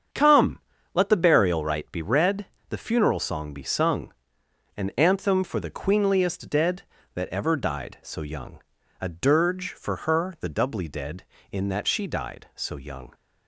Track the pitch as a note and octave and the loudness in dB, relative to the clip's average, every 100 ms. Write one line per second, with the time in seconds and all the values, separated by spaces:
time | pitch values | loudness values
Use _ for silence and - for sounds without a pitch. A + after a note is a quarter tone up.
0 | _ - D4+ D4 A#2+ C2+ _ _ _ E3+ | _ 2 6 6 4 -2 _ _ _ 0
1 | F#3+ G3 E3+ C#3+ F#2+ E2 D2+ D2+ - E2+ | 4 4 6 6 6 2 0 -2 -2 -6
2 | D#2+ C3 F3+ G3 G3 _ _ - - A#3 | 0 2 2 -2 -10 _ _ -8 0 2
3 | F3 F2+ - D#2+ D2 C#2 - - E3 A2 | 2 2 -2 -4 -4 -8 -6 0 0 0
4 | C2 _ _ _ _ _ _ - G2 - | -4 _ _ _ _ _ _ -6 -4 2
5 | E3 F#3+ - F#3+ F#3 D3+ D#3+ - - G#3 | 2 2 0 0 0 -4 -4 -4 0 2
6 | G3+ F#3+ F3+ - A2+ D3 E3+ F#3 _ _ | 2 0 0 -4 -2 0 0 -2 _ _
7 | _ - F#2 F#2 C#3 D#3 G2+ C#2+ A#1+ - | _ -8 -4 -2 -2 0 -2 -4 -8 -14
8 | - - D2+ D2 A#1 D#2+ _ _ _ _ | -12 -8 -6 -8 -10 -16 _ _ _ _
9 | F#2 E2 C3 D#3 F3 F#3 F3+ - - F#3 | -8 0 2 4 2 -4 -10 -8 -6 -4
10 | - D#3+ F#3 F3+ E2 D2 C3 A#2 E2 C#2+ | 0 -2 -2 -6 -6 -2 -2 -2 -6 -6
11 | C#2 F2+ _ _ _ G2 G2 G2 - - | -8 -8 _ _ _ -4 -2 -2 -2 -4
12 | G3 E2 A#1 G1+ - - - D2 C2+ C2 | -4 -4 -6 -12 -20 -12 -10 -8 -10 -10
13 | B1+ - _ _ | -12 -20 _ _